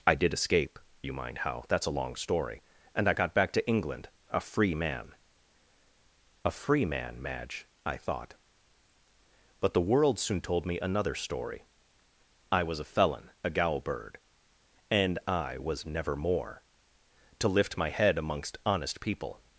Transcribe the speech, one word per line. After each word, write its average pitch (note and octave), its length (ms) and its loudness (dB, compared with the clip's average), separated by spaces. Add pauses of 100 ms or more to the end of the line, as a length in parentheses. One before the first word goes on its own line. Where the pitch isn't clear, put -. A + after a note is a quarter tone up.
I E2+ 100 6
did D#2+ 180 2
escape, - 460 0 (240)
you C2+ 100 -6
mind B1 260 -8
how, A#1+ 300 -6
that's F2+ 180 0
a D2 100 -2
long B1+ 200 -4
story, C#2 460 -4 (320)
and G2+ 140 2
I F2 60 4
got F2 200 0
back G2 180 4
to - 160 0
England, D2+ 400 -2 (220)
a F#2 100 0
free G2+ 340 0
man; D2+ 420 -4 (1300)
a F2+ 80 2
free C#3+ 320 2
man, B1 360 -4
Madge, B1+ 460 -8 (180)
I C#2+ 120 -4
thought; B1+ 380 -6 (1200)
but G2 160 2
the F#2 60 6
world B2 400 4
soon F#2 200 0
told F2 240 0
me F2 160 -2
another F#2+ 360 0
story. A#1+ 480 -6 (880)
I F#2 100 2
was D#2+ 160 -2
a D2+ 60 -8
felon, D#2+ 460 2 (120)
a F2 80 -2
gaol D#2+ 300 2
bird; B1 380 -8 (760)
and F#2+ 340 4
I C#2 320 -2
was D2 260 -4
never D#2 300 -2
more D2+ 480 -2 (800)
to G#2+ 80 2
lift G2 280 4
my D#2+ 120 0
head F#2+ 280 4
amongst D#2 480 -4
honest F2+ 360 0
people. E2 400 -6 (180)